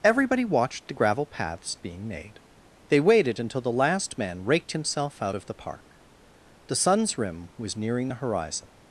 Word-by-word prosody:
Everybody 255 +4 +5
watched 135 - 0
the - - -9
gravel 105 +8 +2
paths 85 - -6
being 95 +5 -11
made. 110 - -12 0.5
They 145 - +6
waited 200 - +6
until 120 +2 -4
the 120 0 -1
last 185 +8 +2
man 90 +1 -6
raked 160 +5 +2
himself 145 -2 -3
out 100 +1 -2
of 95 - -8
the - - -10
park. - - -13 0.7
The - - 0
sun's 200 - +4
rim 85 -5 -6
was 110 -3 -6
nearing 120 +4 -2
the 130 -3 -7
horizon. - - -4
125 Hz, 175 wpm, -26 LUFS, 105-170 Hz, 0.7 s, They